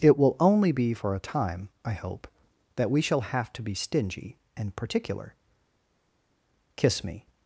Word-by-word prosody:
It 150 Hz, -2 st, +9 dB
will 135 Hz, -3 st, +5 dB
only 190 Hz, +1 st, +7 dB
be 120 Hz, -5 st, 0 dB
for 100 Hz, -2 st, -3 dB
a 95 Hz, -, -3 dB
time, 95 Hz, +2 st, -4 dB
I 115 Hz, -, -4 dB
hope, 95 Hz, -, -8 dB, 0.5 s
that -, -, +1 dB
we 145 Hz, +3 st, +4 dB
shall 150 Hz, -3 st, +2 dB
have 125 Hz, -3 st, -3 dB
to 120 Hz, -, -9 dB
be 105 Hz, -3 st, -5 dB
stingy 95 Hz, 0 st, -3 dB, 0.2 s
and 100 Hz, -4 st, -7 dB
particular. 225 Hz, -, -5 dB, 1.4 s
Kiss -, -, +2 dB
me." -, -, -10 dB
120 Hz, 160 wpm, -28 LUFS, 100-150 Hz, 1.4 s, It